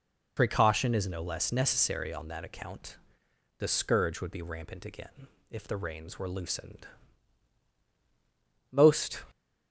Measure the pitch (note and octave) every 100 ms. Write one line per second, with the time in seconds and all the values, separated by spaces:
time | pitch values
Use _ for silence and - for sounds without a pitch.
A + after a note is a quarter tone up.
0 | _ _ _ - A#2+ - A2 G#2+ B2 A#2
1 | F#2 E2+ E2+ E2 - B2 C3 - - E2+
2 | D#2+ D#2+ D#2+ E2 F#2 - F#2 G2 - -
3 | - _ _ _ _ _ G2+ - - A2+
4 | F2 E2 F2 F2+ E2+ E2 D#2 F#2 G2 -
5 | - - C3+ _ _ A2 - G2+ F2 D#2
6 | D#2+ - F#2 F#2 F2 - - - - -
7 | - _ _ _ _ _ _ _ _ _
8 | _ _ _ _ _ _ _ C3 D3+ D3
9 | - - - - _ _ _